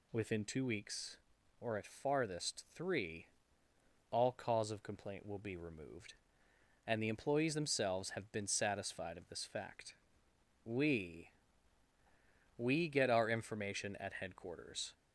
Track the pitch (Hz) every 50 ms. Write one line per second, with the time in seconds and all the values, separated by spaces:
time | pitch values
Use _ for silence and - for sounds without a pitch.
0 | _ _ - 117 110 - 117 107 104 - - 131 131 127 110 104 104 - - -
1 | - - - - _ _ _ _ _ _ _ _ 113 120 110 101 - - - -
2 | - 135 143 139 123 101 90 87 - - - - - - - - 160 185 185 139
3 | 98 82 80 85 - - _ _ _ _ _ _ _ _ _ _ _ _ _ _
4 | _ _ - 113 123 127 123 - - - 117 113 110 107 110 101 - - 101 -
5 | - 104 98 85 - 104 101 98 104 104 92 85 85 85 82 78 76 58 57 82
6 | - - - _ _ _ _ _ _ _ _ _ _ _ _ _ _ 113 113 110
7 | 110 110 113 - - 147 147 151 160 165 143 156 151 147 - - 110 95 92 95
8 | 98 - - 107 98 - - 110 104 98 - - 117 104 101 101 95 - - -
9 | 82 85 82 87 90 - - - - - - 107 98 87 - - - - - _
10 | _ _ _ _ _ _ _ _ _ _ _ _ _ 113 117 127 147 156 139 110
11 | 92 87 85 82 82 - _ _ _ _ _ _ _ _ _ _ _ _ _ _
12 | _ _ - _ _ _ _ _ _ _ _ - 117 123 135 160 175 160 135 139
13 | 135 123 117 117 113 110 117 113 110 - 113 107 104 101 98 - - 101 101 -
14 | 98 98 - - 98 92 90 - - 92 82 76 - - - - - - - _
15 | _ _